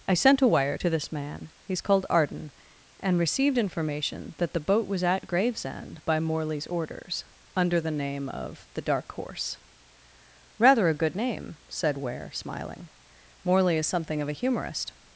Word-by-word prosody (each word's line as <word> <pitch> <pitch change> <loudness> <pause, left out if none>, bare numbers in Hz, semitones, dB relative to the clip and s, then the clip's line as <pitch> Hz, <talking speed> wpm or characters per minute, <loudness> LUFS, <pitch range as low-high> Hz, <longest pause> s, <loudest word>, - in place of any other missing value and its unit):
I 190 - +4
sent 270 +9 +7
a 260 - +8
wire 140 - +3
to 175 - 0
this 160 -3 -1
man 150 0 -7
he's 185 -2 -3
called 195 -1 +3
Arden 155 -2 +1 0.5
and 185 -2 +2
received 260 - +3
information 160 -9 -2
that 175 -2 -1
the 170 - -1
boat 200 +8 +2
was 190 -2 -2
at 180 +2 +1
Gravesend 175 - -2
by 160 -1 +2
Morley's 155 -2 -2
orders, 175 0 -4 0.3
under 175 -2 +3
the 160 -1 -2
name 140 -2 -3
of 65 - -9
The - - -5
Dark - - -1
Horse." - - -5 1.0
"Rather 230 -5 +8
a 160 - +2
good 160 +2 0
name," 220 -6 -3
said 150 -4 -1
Ware, 120 - -6
smiling. - - -8 0.5
"Morley 180 -2 +4
is 155 -1 +1
something 155 -4 -1
of 145 - -3
a 150 - -4
humorist." 255 0 -2
170 Hz, 165 wpm, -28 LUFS, 150-190 Hz, 1.0 s, a